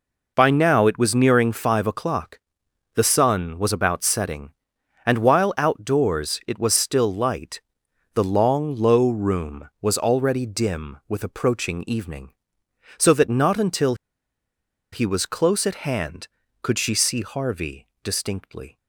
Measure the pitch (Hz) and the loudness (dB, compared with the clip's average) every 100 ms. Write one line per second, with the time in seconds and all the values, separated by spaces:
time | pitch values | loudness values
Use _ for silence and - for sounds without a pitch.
0 | _ _ _ - 135 143 165 135 107 107 | _ _ _ 2 4 4 4 4 4 2
1 | 117 123 131 123 117 113 123 110 104 - | 0 4 4 4 2 0 0 0 0 -4
2 | 165 127 - - _ _ _ _ _ - | -6 -6 -8 -20 _ _ _ _ _ 0
3 | 110 - 131 101 85 82 101 95 92 87 | 2 2 2 2 -4 -2 -2 0 0 0
4 | - - 87 76 71 _ _ _ _ _ | -2 -2 -4 -8 -12 _ _ _ _ _
5 | - 117 117 156 196 - 151 - 107 139 | 0 2 4 4 2 0 -2 -2 -2 0
6 | 120 78 73 - - - 113 - - 135 | 2 0 -4 -8 -8 -4 0 0 0 0
7 | 113 95 127 85 - - _ _ _ _ | 0 0 -2 -4 -10 -18 _ _ _ _
8 | _ - 95 101 117 139 151 127 113 117 | _ -2 0 2 2 2 -2 0 4 4
9 | 127 113 98 92 78 71 - _ 104 98 | 4 2 0 -2 -4 -12 -18 _ -2 0
10 | 110 131 131 131 120 98 113 82 76 69 | 0 2 0 -2 -4 -2 -2 -2 -8 -14
11 | _ 104 95 - 127 123 - 87 87 117 | _ -8 -6 -2 -2 0 -4 -8 -6 -6
12 | 87 71 65 _ _ _ _ _ _ - | -6 -14 -16 _ _ _ _ _ _ 2
13 | - 143 - 123 151 202 202 - 139 120 | 4 6 2 2 0 0 -2 0 -2 -2
14 | _ _ _ _ _ _ _ _ _ - | _ _ _ _ _ _ _ _ _ -4
15 | 110 95 - - 165 202 202 - 147 120 | -2 -2 -4 0 0 0 -4 -6 -6 -4
16 | 76 - - _ _ _ - 113 - 107 | -6 -10 -20 _ _ _ -4 -2 -2 -2
17 | - 120 101 135 131 87 78 67 _ _ | -2 -2 -8 -6 -6 -4 -8 -10 _ _
18 | - - - 95 _ - 69 _ | -8 -6 -6 -8 _ -16 -16 _